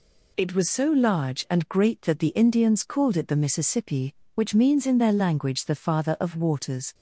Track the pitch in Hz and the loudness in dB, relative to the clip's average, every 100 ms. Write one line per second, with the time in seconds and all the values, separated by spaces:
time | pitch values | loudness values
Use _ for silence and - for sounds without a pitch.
0 | _ _ _ - 185 180 175 - 285 285 | _ _ _ -6 -2 -2 -2 -2 0 2
1 | 240 180 131 131 - 175 160 190 214 220 | 2 0 -2 -6 -2 -2 0 0 0 0
2 | - 151 156 - 233 233 226 214 - 285 | -4 0 0 2 2 4 2 0 -2 -2
3 | 277 170 151 147 143 - 151 240 - 139 | 0 0 0 0 0 -2 -4 -4 -4 -6
4 | 131 - - - 220 214 262 294 269 247 | -6 -10 -10 -4 0 2 4 2 2 2
5 | 226 202 185 151 139 131 - 151 - 156 | 2 2 0 0 -2 -4 -4 -4 0 -2
6 | 156 160 175 165 165 143 - 127 131 _ | -2 -2 -4 -2 -2 -2 -6 -8 -10 _